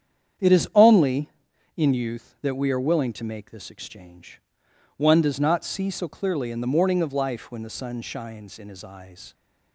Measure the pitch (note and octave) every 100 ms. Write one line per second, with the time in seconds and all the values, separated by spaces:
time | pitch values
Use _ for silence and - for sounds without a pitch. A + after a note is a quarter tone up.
0 | _ _ _ _ F#3 F3+ B2 G#3 A3+ G#3+
1 | C#3 C3 D#3 _ _ _ _ - D3 B2+
2 | A#2 A#2 _ _ C#3+ C3 C#3 C3 C3+ E3+
3 | B2+ A2 A2+ A2 G#2+ A2 - G#2+ - G2
4 | F2+ F2+ - - _ _ _ _ _ -
5 | D3+ D#3+ D3 B2+ D3 F3 - - G3 -
6 | - - G3 E3 A#2+ A#2 B2 D3+ F#3+ F3+
7 | D#3+ C#3 C3+ A#2+ - A#2 A2 - B2 A#2+
8 | - C3 A#2 A2 G#2 - G#2 F#2 F#2+ F#2+
9 | F#2 F2+ - _ _ _ _